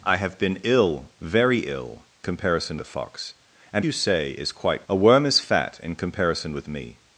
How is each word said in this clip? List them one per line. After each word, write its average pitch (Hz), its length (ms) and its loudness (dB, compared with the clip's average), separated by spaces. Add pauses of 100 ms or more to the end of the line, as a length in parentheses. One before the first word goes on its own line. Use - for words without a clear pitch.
'I 92 140 2
have 92 200 -4
been 95 260 0
ill 98 560 2
very 113 400 2
ill,' 64 460 -8 (160)
comparison 85 560 -2
the 73 60 -8
fox, - 520 -12 (360)
'and 104 140 0
you 156 80 -2
say 80 400 0
is 71 200 -8
quite. - 360 -2
A 98 80 0
worm 120 300 6
is 135 140 2
fat 76 420 0
in 82 140 -6
comparison 85 560 -2
with 71 160 -8
me. 67 300 -10 (200)